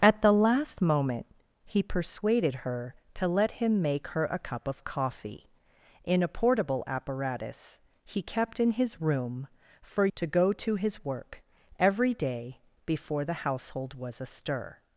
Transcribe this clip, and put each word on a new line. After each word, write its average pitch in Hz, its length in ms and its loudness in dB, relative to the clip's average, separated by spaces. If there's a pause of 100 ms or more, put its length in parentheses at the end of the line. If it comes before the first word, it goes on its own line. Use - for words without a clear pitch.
At 214 200 8
the 208 80 8
last 226 500 2
moment 139 460 2 (360)
he 202 200 0
persuaded 190 800 0
her 123 300 -6 (180)
to - 140 -2
let 196 260 2
him 220 300 2
make 147 240 0
her 160 180 -2
a 135 140 -4
cup - 280 -8
of 135 160 -6
coffee, - 640 -6 (580)
in 180 200 2
a 175 40 0
portable 170 600 0
apparatus 131 920 -6 (240)
he - 200 -6
kept - 360 -4
in 240 120 4
his 226 280 -2
room 131 460 -2 (380)
for - 300 0
to 170 140 -4
go 180 240 4
to 214 240 -2
his 208 280 -4
work - 380 -8 (380)
every 208 340 4
day 123 440 -6 (280)
before 147 380 -2
the 156 180 -6
household 131 560 -4
was 123 220 -10
astir. 127 580 -6 (180)